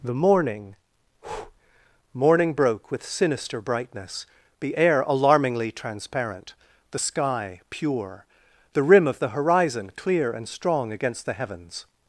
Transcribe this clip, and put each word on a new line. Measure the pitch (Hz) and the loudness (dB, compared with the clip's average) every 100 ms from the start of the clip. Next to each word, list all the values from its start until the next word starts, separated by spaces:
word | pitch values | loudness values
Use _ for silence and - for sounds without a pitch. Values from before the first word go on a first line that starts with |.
The | 127 | -4
morning | 123 185 196 143 107 101 - _ _ _ _ - - - _ _ _ _ _ _ | 2 4 4 2 -6 -12 -20 _ _ _ _ -14 -14 -14 _ _ _ _ _ _
morning | 123 143 165 170 | 2 4 4 2
broke | 147 131 107 - | 2 2 0 -6
with | 131 | -10
sinister | - - 175 135 - 120 | -8 -2 0 -2 -6 -10
brightness; | 104 120 123 98 95 - - _ _ _ | -4 -4 -6 -14 -14 -16 -16 _ _ _
the | 135 | -8
air | 151 170 139 | 2 2 2
alarmingly | 139 135 139 151 131 120 113 | 2 2 6 6 4 -2 -4
transparent, | - 120 104 - 135 117 92 - - _ _ _ | -6 -10 -10 -8 -6 -6 -8 -16 -20 _ _ _
the | 135 | -8
sky | - - 139 123 101 90 _ | -6 -2 -2 -2 -6 -12 _
pure, | - 156 127 98 95 _ _ _ _ _ | -6 -2 -2 -6 -12 _ _ _ _ _
the | 151 | -2
rim | 143 196 151 | 8 8 8
of | 123 | 0
the | 131 131 | -4 -2
horizon | 151 175 170 120 98 - | 2 2 2 -2 -10 -8
clear | 190 180 127 | -2 0 -2
and | 113 113 | -4 -12
strong | - 180 156 113 | -6 -2 -2 -2
against | 107 127 113 - | -4 -4 -4 -8
the | |
heavens. | 120 120 90 87 - - _ | -6 -8 -10 -14 -18 -18 _